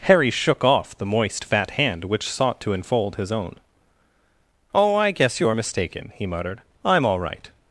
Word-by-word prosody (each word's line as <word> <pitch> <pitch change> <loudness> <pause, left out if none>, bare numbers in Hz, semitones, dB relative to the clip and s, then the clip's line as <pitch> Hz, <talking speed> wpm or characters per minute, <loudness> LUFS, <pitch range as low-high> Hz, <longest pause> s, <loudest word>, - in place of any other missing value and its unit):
Harry 170 -11 +7
shook - - +1
off - - +3
the - - -6
moist, 105 0 -1
fat 105 -3 0
hand 115 -12 0
which 110 +2 -2
sought 130 -3 -1
to 105 - -2
enfold 100 +2 -2
his 100 0 -5
own." 110 -2 -5 1.2
Oh, 205 +1 +5
I 210 -1 +3
guess 130 - +1
you're 110 -1 +3
mistaken," 115 0 -4
he 100 - -7
muttered." 90 +2 -6 0.2
I'm - - +4
all 95 - +1
right." 85 -3 -8
110 Hz, 180 wpm, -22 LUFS, 95-130 Hz, 1.2 s, Harry